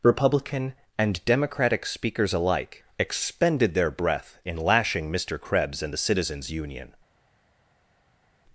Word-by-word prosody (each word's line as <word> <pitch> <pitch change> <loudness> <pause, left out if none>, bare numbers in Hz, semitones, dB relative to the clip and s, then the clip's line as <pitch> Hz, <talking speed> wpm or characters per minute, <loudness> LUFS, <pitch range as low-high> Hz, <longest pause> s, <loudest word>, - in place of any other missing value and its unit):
Republican 135 +1 +3 0.2
and 105 -5 +1
Democratic 135 0 +2
speakers 110 -3 -1
alike 90 0 -1
expended 140 - +1
their - - +3
breath - - -3
in 85 -3 -6
lashing 80 -3 +3
Mister 90 0 -2
Krebs 70 -1 -1
and - - -6
the - - -7
Citizens 70 0 0
Union. 70 -6 -9
105 Hz, 110 wpm, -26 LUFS, 80-130 Hz, 0.2 s, Republican